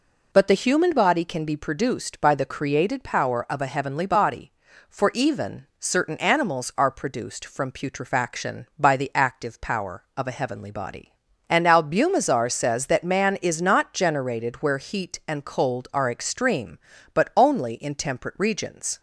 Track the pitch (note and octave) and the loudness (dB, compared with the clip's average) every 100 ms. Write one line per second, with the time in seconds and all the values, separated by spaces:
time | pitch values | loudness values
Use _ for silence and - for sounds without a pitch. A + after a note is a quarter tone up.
0 | _ _ _ G3 G3 G3 B3 D4 F4+ C#4+ | _ _ _ 2 4 2 4 4 4 4
1 | F#3+ E3+ F3 E3 D#3 D3+ - D3+ B3 F#3+ | 4 4 0 -4 -4 -4 -4 -2 0 -2
2 | - - D3 C#3+ C3+ - D3 C#3+ G3 C4+ | -6 2 2 4 -2 -4 0 2 2 -2
3 | - G3 C3+ A#2+ - C3+ C3+ D#3 C3+ C#3 | -2 0 2 0 -4 -6 -4 -4 -4 -4
4 | F#3+ G#3+ E3 - - _ _ - _ - | 0 2 2 0 -16 _ _ -20 _ 0
5 | G3+ A3+ C#4+ A#3+ G2+ A2+ - _ - F#3 | 0 2 0 0 -6 -8 -18 _ -2 -2
6 | - D#3+ F3+ C4+ A#3 C3 B2 - C#3 - | -2 -2 0 2 0 -4 -6 0 0 0
7 | C#3 B2+ G#2 - - - C3 - C#3 - | -8 -8 -10 -12 -14 -8 -8 -6 -10 -8
8 | B2+ C3 B2 - B2 A2 A#2+ - C#3+ C3+ | -2 -2 -2 -6 -8 -10 -16 2 4 4
9 | C#3 C#3+ C3 _ A#2 - - A#2 G2 F#2 | 0 2 2 _ -12 -10 -4 -4 -4 -10
10 | _ - C3 A#2+ C3 G#2+ G2+ G#2 F#2 - | _ -8 -6 -4 -6 -6 -10 -10 -10 -12
11 | - _ _ _ _ E3+ E3+ E3 D3+ F3 | -18 _ _ _ _ 2 8 6 6 0
12 | E4 F#4+ F3+ B2+ A#2+ - C3 A#2 C3+ E3+ | 2 0 2 2 2 0 0 0 0 0
13 | F3 F#3 G3 G3 F3+ D#3+ F3+ A#3 D4 - | 2 0 0 0 -2 0 2 2 0 0
14 | F3 D3+ B2+ A#2 A#2 - D3+ C3+ - G#3 | 0 0 -2 -4 -6 -2 -2 -2 -4 -6
15 | F3+ - - D3+ - - C3+ B2 B2+ D3 | -6 -10 -8 -8 -6 -2 0 -2 -4 -2
16 | C3 A#2+ - - B3+ E3+ F#2+ D2 _ - | -2 -4 -8 -2 -2 -2 -6 -16 _ -20
17 | - - D3+ - C#4 B3+ A#2+ A2+ D3 C#3+ | -4 0 2 4 4 4 -4 -4 -6 -4
18 | D3 B2 B2 - G#3 G3+ - - - - | -4 -6 -8 -2 -2 -2 -8 -8 -10 -8